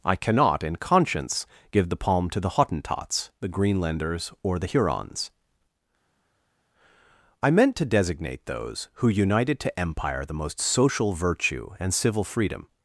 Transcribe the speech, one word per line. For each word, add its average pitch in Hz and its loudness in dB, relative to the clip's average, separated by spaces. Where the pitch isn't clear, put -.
I 92 2
cannot 113 2
in 82 -4
conscience 135 0
give 95 2
the 87 0
palm 90 0
to - -4
the 95 -4
Hottentots, - -2
the 101 -6
Greenlanders, 85 0
or 90 0
the 82 -2
Hurons: 73 -2
I 139 4
meant 233 6
to 110 2
designate 82 0
those 58 -8
who 120 2
united 104 2
to - -4
empire 80 -4
the 78 -6
most 76 -6
social 123 2
virtue 80 -2
and 92 -2
civil 107 0
freedom. 90 -4